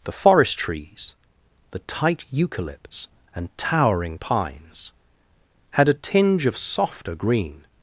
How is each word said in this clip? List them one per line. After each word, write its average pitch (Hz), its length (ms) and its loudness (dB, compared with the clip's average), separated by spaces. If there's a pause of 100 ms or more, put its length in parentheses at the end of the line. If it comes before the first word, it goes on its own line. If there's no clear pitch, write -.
The - 80 -6
forest 185 480 6
trees, - 600 -8 (560)
the - 80 -6
tight - 520 -2
eucalypts - 760 -4 (260)
and 87 220 -8
towering 92 640 0
pines, 80 760 -6 (760)
"had 143 180 4
a 143 60 4
tinge 190 540 2
of 117 120 0
softer - 560 -4
green." 95 500 -2 (200)